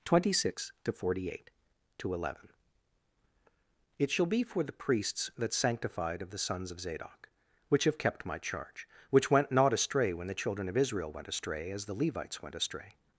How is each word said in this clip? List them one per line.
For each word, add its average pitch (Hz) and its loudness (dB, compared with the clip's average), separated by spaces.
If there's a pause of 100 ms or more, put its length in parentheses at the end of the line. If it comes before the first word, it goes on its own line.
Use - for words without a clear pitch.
Twenty 175 4
six - -6 (120)
to 117 0
forty 92 0
eight 85 -8 (480)
to 92 -4
eleven 87 -6 (1500)
It 143 2
shall 175 4
be 226 2
for - -2
the 135 -4
priests - 0
that 113 -2
sanctified 92 -2
of 90 -8
the 92 -8
sons 92 -4
of 87 -10
Zadok; - -10 (400)
which 147 4
have 151 2
kept - -2
my 80 -4
charge, - -8 (200)
which 135 6
went 143 6
not 131 6
astray 113 2
when 87 -6
the 95 -4
children 101 -2
of 92 0
Israel 98 0
went 76 -10
astray, 80 -6
as 101 -6
the 101 -6
Levites 127 -4
went 76 -12
astray. - -8 (220)